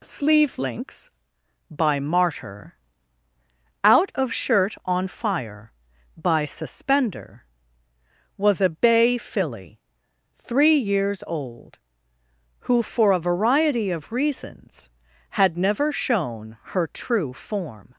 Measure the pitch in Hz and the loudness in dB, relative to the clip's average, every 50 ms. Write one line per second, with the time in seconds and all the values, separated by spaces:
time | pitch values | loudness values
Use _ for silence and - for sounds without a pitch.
0 | - - - - 285 302 311 302 302 277 - - 269 - 117 - 269 - - - | -10 -10 -6 -2 2 4 4 4 4 2 0 -4 -4 -4 -4 -6 -10 -10 -12 -16
1 | - - _ _ _ _ _ _ _ _ _ _ _ _ 151 - 160 151 143 143 | -16 -16 _ _ _ _ _ _ _ _ _ _ _ _ -2 0 2 2 2 0
2 | 139 147 170 180 180 170 - - - 107 98 101 - 170 _ _ _ _ _ _ | -2 0 2 2 2 2 0 -6 -12 -10 -12 -12 -14 -18 _ _ _ _ _ _
3 | _ _ _ _ _ _ _ _ _ _ _ _ _ _ _ _ - 208 226 294 | _ _ _ _ _ _ _ _ _ _ _ _ _ _ _ _ 4 6 6 6
4 | 381 - - - 262 240 226 - - - 240 202 185 214 - - _ - 180 180 | 4 2 -2 -2 -2 -2 -2 -4 -2 2 2 2 2 0 -2 -8 _ -2 -2 -2
5 | 185 180 - - - 214 190 151 120 107 104 104 107 - _ _ _ _ _ _ | -2 -4 -6 -4 -2 -2 -2 -2 -4 -6 -10 -12 -16 -20 _ _ _ _ _ _
6 | _ _ _ 165 - 180 165 156 151 - - - 160 131 - - - - 269 285 | _ _ _ -4 0 0 2 2 0 -4 -6 -8 -8 -8 -8 -10 0 0 2 2
7 | 262 214 151 113 95 - 101 120 _ _ _ _ _ _ _ _ _ _ _ _ | 2 0 -4 -8 -12 -14 -18 -20 _ _ _ _ _ _ _ _ _ _ _ _
8 | _ _ _ _ _ _ _ - 196 208 196 151 196 175 160 _ - 233 233 226 | _ _ _ _ _ _ _ 2 2 2 4 4 2 0 2 _ 4 4 6 6
9 | 233 247 247 233 - - - 208 175 147 117 101 95 80 110 _ _ _ _ _ | 4 2 2 -2 -6 -4 -2 -2 -2 -2 -4 -10 -12 -16 -20 _ _ _ _ _
10 | _ _ _ _ _ _ _ _ _ - 233 269 294 311 311 294 226 196 202 196 | _ _ _ _ _ _ _ _ _ -2 0 2 4 4 4 2 2 2 0 0
11 | 196 202 202 - - - 170 151 139 123 117 120 104 - - _ _ _ _ _ | 0 0 -2 -6 -6 -6 -4 -4 -4 -6 -10 -14 -18 -20 -20 _ _ _ _ _
12 | _ _ _ _ _ _ _ _ _ _ _ _ - - 254 240 220 - - 247 | _ _ _ _ _ _ _ _ _ _ _ _ 0 2 2 2 2 0 2 4
13 | 220 202 190 175 156 175 175 175 208 233 262 302 320 311 240 240 214 190 175 160 | 4 4 4 4 2 0 0 2 2 2 2 2 2 2 0 0 -2 -2 -4 -4
14 | 151 - 214 247 285 302 277 - - 101 - - - - - - - _ _ _ | -6 -6 -4 -2 -2 -2 -2 -4 -10 -12 -12 -16 -20 -20 -20 -20 -20 _ _ _
15 | _ _ _ _ _ _ - - 196 185 160 170 185 196 208 - 285 302 277 - | _ _ _ _ _ _ 2 2 2 2 2 0 0 0 0 0 -2 -2 -2 -4
16 | - - 247 190 147 123 117 110 107 110 113 _ _ - - 190 170 - _ - | -2 0 0 0 0 -4 -6 -8 -10 -12 -14 _ _ -4 -2 -2 -2 -2 _ -10
17 | - - 240 214 160 127 127 - - - 220 202 175 139 110 104 107 - 123 | -4 -2 0 0 0 -4 -6 -12 -8 -6 -4 -4 -4 -6 -10 -12 -18 -20 -20